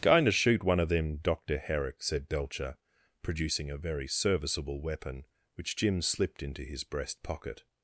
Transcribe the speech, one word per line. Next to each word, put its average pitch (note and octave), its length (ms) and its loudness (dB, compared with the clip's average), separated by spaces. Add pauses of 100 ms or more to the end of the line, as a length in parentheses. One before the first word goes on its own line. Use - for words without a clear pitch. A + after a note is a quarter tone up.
"Going E3 240 8
to A2 60 6
shoot A#2 320 4
one F2+ 160 6
of E2 100 2
them D#2+ 280 2
Doctor D#2 420 -2
Herrick?" C#2+ 420 -4
said C#2 260 -4
Belcher C#2 500 -4 (440)
producing D#2 480 -2
a C#2+ 80 -6
very D2 300 -4
serviceable C#2+ 720 0
weapon C#2 460 -6 (260)
which - 240 -8
Jim G2 240 2
slipped - 420 -2
into C#2+ 220 -8
his C#2 200 -8
breast - 380 -8
pocket. - 420 -8 (200)